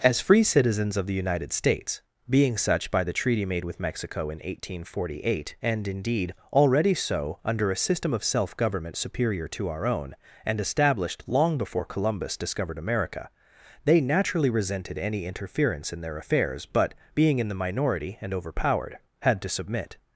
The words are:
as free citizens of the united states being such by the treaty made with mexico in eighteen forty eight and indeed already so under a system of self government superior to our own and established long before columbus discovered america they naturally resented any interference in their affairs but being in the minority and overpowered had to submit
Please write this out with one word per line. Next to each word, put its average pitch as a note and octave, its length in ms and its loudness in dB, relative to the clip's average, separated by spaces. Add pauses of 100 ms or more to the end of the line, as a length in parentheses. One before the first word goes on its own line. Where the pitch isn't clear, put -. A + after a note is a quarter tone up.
as B2+ 160 4
free G#3+ 220 6
citizens G#2+ 560 2
of F#2 80 0
the F#2+ 160 0
united F2 320 -2
states - 480 -2 (260)
being C3 300 4
such - 320 0
by F#2 140 2
the F2 100 -2
treaty A2+ 320 0
made F2+ 180 -2
with E2+ 160 -6
mexico E2 520 -4
in D#2 120 -8
eighteen F2+ 400 -8
forty F2 340 -4
eight F#2+ 440 -2
and A2 260 -2
indeed G2 460 -2 (180)
already D3 440 6
so D#2 500 -2
under G#2+ 240 0
a F#2+ 60 0
system - 360 0
of A2+ 120 -2
self G#2 340 0
government F#2 400 -2
superior G2+ 520 -2
to G2 200 -4
our D#2+ 160 -4
own E2 300 -2 (280)
and A2 160 -2
established A#2 680 0
long D3+ 320 2
before F#2 260 -2
columbus G2+ 500 -2
discovered E2 440 -4
america G2 500 -4 (560)
they D#3+ 160 6
naturally D3 480 2
resented G2 480 -2
any F#2+ 300 -2
interference F#2 680 -2
in E2+ 80 -8
their D#2+ 160 -6
affairs D#2 480 -2
but - 300 2 (180)
being D3+ 240 4
in A2+ 100 0
the G2 140 -4
minority F#2+ 600 -2
and G2 120 -4
overpowered F#2 640 -2 (220)
had A2+ 240 2
to F#2 60 -6
submit F#2+ 480 -6 (180)